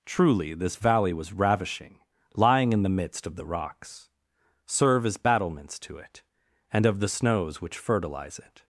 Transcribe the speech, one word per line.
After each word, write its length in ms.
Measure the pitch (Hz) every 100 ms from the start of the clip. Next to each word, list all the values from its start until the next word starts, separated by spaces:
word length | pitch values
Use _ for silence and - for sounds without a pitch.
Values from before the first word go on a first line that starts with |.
Truly 480 | - - 175 107 78
this 220 | 80 90
valley 380 | - 117 113 95
was 200 | 82 82
ravishing, 640 | 95 98 101 87 - 78 - _ _ _
lying 380 | - 113 131 123
in 100 | 107
the 60 | 98
midst 380 | 95 85 - 85
of 80 |
the 100 | 78
rocks, 640 | 78 85 78 - - - _ _ _ _ _ _
serve 400 | - - 139 127
as 120 | 113 98
battlements 600 | 120 117 90 76 73 -
to 180 | - 80
it, 260 | - - _ _ _ _ _
and 140 | 107
of 140 | 110 98
the 100 | 101
snows 520 | - 120 110 80 71
which 160 | 85 -
fertilize 640 | - 107 82 69 69 -
it. 240 | - _ _ _